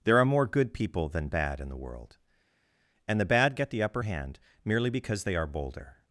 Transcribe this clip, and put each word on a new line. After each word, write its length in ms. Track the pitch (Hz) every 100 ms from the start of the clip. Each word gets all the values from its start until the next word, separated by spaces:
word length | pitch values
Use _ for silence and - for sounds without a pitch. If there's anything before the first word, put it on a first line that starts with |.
There 140 | - 120
are 80 |
more 220 | 127 143 127
good 260 | 139 127
people 360 | - 107 92 76
than 180 | 82 73
bad 320 | 82 73 69
in 100 | 69
the 80 | 65
world, 400 | 65 60 57 - _ _ _ _ _ _ _ _ -
and 120 | 107
the 60 |
bad 300 | 92 120 135
get 160 | 131 139
the 120 | 117
upper 200 | 107 123
hand 380 | 107 80 67 - _ _
merely 260 | 107 113 123
because 320 | 123 - 104
they 120 | -
are 120 | 87 78
bolder. 500 | 73 67 65 73 - _